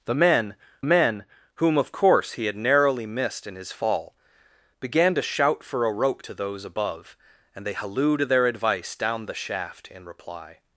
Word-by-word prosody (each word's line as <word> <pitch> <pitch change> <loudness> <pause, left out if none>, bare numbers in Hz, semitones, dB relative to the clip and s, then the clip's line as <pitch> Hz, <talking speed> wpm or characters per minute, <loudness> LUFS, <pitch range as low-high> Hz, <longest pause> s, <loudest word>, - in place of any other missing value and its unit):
The 120 - -2
men 140 - +4 0.3
men, 140 - +3 0.3
whom 160 -2 +2
of 140 - 0
course 195 -2 +4
he 115 - -5
had 105 -1 -2
narrowly 130 +1 +3
missed 120 +5 -4
in 100 - -11
his 95 -1 -10
fall, - - -3 0.7
began 165 +8 +3
to - - 0
shout 145 +1 +1
for 120 - -2
a 110 - +1
rope 135 +6 -1
to - - -12
those 100 0 -7
above, 105 +1 -6 0.4
and 95 - -13
they 100 - -3
hallooed 140 +8 0
their 130 -1 +4
advice 110 -6 -1
down 115 0 -3
the - - -8
shaft - - -7
in 90 -1 -19
reply. 85 -1 -14
115 Hz, 180 wpm, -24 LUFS, 100-140 Hz, 0.7 s, men